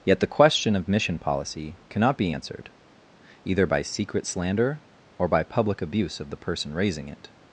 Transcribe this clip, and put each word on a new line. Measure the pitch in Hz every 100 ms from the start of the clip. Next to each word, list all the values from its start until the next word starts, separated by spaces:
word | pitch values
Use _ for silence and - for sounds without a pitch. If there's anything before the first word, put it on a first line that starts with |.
Yet | - 95
the | 101
question | - 151 - 113
of | 98 87
mission | 104 - 82
policy | - 69 71 82 78 80 -
cannot | 101 117 131
be | 95
answered | 69 - - - - - - - - - -
either | 92 92 90
by | 73
secret | - - 101 101 -
slander | 92 90 101 123 151 - - - -
or | 90
by | 82
public | 80 - 104 98
abuse | 82 101 87 -
of | 73
the | -
person | - 85 73
raising | 78 101 76 71
it. | 73 - - -